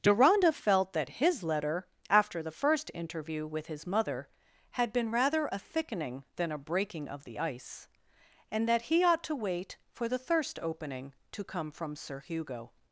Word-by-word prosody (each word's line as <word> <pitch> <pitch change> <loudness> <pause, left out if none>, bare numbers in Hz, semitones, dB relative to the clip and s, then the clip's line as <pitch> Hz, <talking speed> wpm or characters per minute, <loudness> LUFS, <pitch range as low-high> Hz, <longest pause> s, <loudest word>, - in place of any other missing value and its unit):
Deronda 300 - +8
felt 190 - +2
that 155 -5 0
his 280 - +2
letter, 160 +2 -1 0.2
after 210 -4 +5
the 160 0 -6
first 300 - +2
interview 160 -2 -5
with 155 0 -5
his 155 -1 -8
mother, 210 +5 -1 0.4
had 240 -3 +1
been 235 -1 0
rather 280 +6 +3
a 195 - -3
thickening 180 - -4
than 170 -3 -1
a 150 - -3
breaking 165 +1 -2
of 140 0 -9
the - - -11
ice, 130 -6 -5 0.6
and 220 +1 +1
that 235 0 +3
he 330 +7 +4
ought 340 -2 +5
to 310 - -2
wait 190 -6 -4
for 235 -2 -3
the 255 +2 0
thirst 320 +2 0
opening 140 -5 -6 0.2
to 205 - -6
come 160 -5 -5
from 150 -1 -6
Sir 135 -1 -8
Hugo. 140 -8 -7
180 Hz, 175 wpm, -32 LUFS, 155-240 Hz, 0.6 s, Deronda